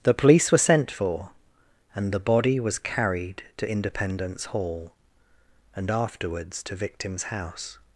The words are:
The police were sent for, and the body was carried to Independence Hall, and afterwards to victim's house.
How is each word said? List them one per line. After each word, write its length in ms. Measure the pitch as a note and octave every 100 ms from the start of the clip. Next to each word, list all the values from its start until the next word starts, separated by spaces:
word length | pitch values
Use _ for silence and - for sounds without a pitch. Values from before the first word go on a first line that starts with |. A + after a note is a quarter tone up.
The 100 | -
police 360 | A#2+ C#3 E3 -
were 80 | D#3+
sent 320 | - D#3 B2+
for, 420 | - F#2+ E2 F#2+ _ _ _ _ _ _
and 180 | - G2+
the 80 | G2
body 400 | G2 A2+ B2 C3
was 200 | A2+ -
carried 640 | - - G#2+ F2+ F2+ F#2 - -
to 120 | G#2+
Independence 760 | G#2 G2+ - G2 F#2+ F#2 F#2
Hall, 480 | - A2 F2 E2 E2+ _ _ _ _ _ _ _ _
and 140 | - F#2+
afterwards 760 | A2+ A#2 - F2 E2+ E2+ -
to 120 | -
victim's 500 | F#2+ G2+ _ G2+ F#2
house. 540 | - G#2+ E2+ - - - _